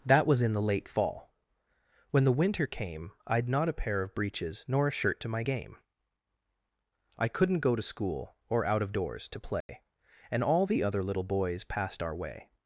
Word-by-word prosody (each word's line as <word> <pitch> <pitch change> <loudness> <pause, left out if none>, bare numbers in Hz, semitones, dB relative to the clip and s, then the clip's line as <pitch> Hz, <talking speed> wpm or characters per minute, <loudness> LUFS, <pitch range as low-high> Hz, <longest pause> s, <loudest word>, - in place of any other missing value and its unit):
That 135 +4 +8
was 145 -5 +5
in 115 -2 +3
the 105 - +1
late 105 -2 0
fall. - - -1 0.8
When 140 -2 +6
the 130 -2 +6
winter 165 +2 +2
came, 85 -7 -7 0.2
I'd 115 +2 +1
not 145 +6 +2
a - - 0
pair 105 -8 -2
of 95 0 -6
breeches 100 -2 -4
Nor 140 +2 +3
a - - +2
shirt - - +1
to 115 - -4
my 115 0 -2
game. 125 0 -3 1.4
I 115 - +1
couldn't 185 +5 +2
go 130 -4 +4
to 110 - -3
school, - - -4
Or 115 -1 +2
out 105 +1 +2
of 100 -1 -4
doors 100 -3 -3
to - - -9
play. - - -7 0.5
And 115 - +1
all 165 +9 +4
the 210 - +2
other 100 -1 0
little 95 -1 -2
boys 95 -2 -1
Passed 95 -3 -4
our 80 -2 -3
way. - - -9
115 Hz, 200 wpm, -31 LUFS, 100-135 Hz, 1.4 s, That